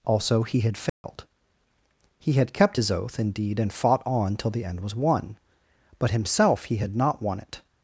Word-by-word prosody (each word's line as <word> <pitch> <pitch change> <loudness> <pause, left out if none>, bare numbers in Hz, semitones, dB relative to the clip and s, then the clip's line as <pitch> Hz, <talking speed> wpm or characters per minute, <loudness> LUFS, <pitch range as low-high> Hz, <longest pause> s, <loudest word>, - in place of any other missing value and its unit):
Also, 110 +1 +3
he 120 +2 -1
had 110 -3 -1
failed: - - -8 0.9
he 155 - -1
had 135 -2 +2
kept 200 -8 +4
his 110 -5 +2
oath 105 +7 -4
indeed 105 0 -2
and 105 -3 0
fought 130 +6 +2
on 105 -6 -1
till 115 - -2
the 115 +1 -5
end 90 0 -8
was 105 +3 -7
won, 130 - 0 0.6
but 125 -3 +1
himself 115 - +3
he 115 - -3
had 105 0 -4
not 130 -1 +1
won 100 -2 -3
it. 110 - -14
110 Hz, 190 wpm, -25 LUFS, 105-125 Hz, 0.9 s, kept